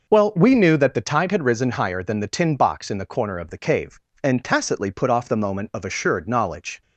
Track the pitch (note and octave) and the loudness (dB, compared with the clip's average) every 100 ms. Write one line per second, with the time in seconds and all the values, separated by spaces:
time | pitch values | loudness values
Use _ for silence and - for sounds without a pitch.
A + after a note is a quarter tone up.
0 | _ G#3+ G#3 G#3+ A3 C4 F3 D#3 C3+ - | _ 4 4 4 6 6 6 6 2 0
1 | - D3 F3+ G3 B2+ A#2 B2+ A2+ G#2 F2+ | -2 -2 0 0 0 0 -2 -2 -4 -4
2 | F#2 G#2+ G#2 - E3+ C#3 G#2 D#2 - G2+ | -4 -4 -4 -2 -2 2 0 0 -8 -8
3 | F#2+ - G#2 F2+ E2 - - A#2+ D2 - | -6 -4 -4 -6 -10 -8 -2 -2 -2 -16
4 | _ _ C#3+ B2+ - D4 - - G2+ - | _ _ -2 -2 0 -2 -2 -4 -4 -2
5 | B2+ A#2+ - A2+ G2+ F#2+ G#2+ A2 F#2+ - | -2 -2 0 -2 -2 -4 -8 -10 -8 -6
6 | F3+ G#2 E2 A#2+ G2 - - - _ | -4 -4 -2 -2 -2 -6 -14 -16 _